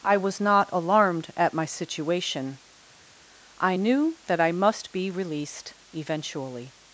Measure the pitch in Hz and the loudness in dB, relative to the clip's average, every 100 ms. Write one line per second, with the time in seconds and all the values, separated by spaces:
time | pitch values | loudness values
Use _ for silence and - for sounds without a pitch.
0 | 196 202 196 - 202 202 196 180 165 214 | 4 2 2 0 4 4 4 -2 4 4
1 | 196 170 160 - 170 160 156 - 165 - | 4 0 -6 0 0 0 -6 -6 -8 -6
2 | 151 180 - 147 135 135 - - - - | -2 -2 -2 -6 -8 -10 -20 -20 -20 -20
3 | - - - - - - 185 185 214 262 | -20 -20 -20 -20 -20 -2 0 2 2 2
4 | 311 320 - 170 165 175 202 220 - 185 | 2 -2 -2 2 2 4 2 2 -8 -6
5 | 190 180 185 151 147 - - - - 160 | -4 -4 -4 -6 -6 -10 -18 -20 -12 -10
6 | 147 156 - 156 131 123 127 - - | -6 -6 -4 -8 -8 -10 -14 -18 -20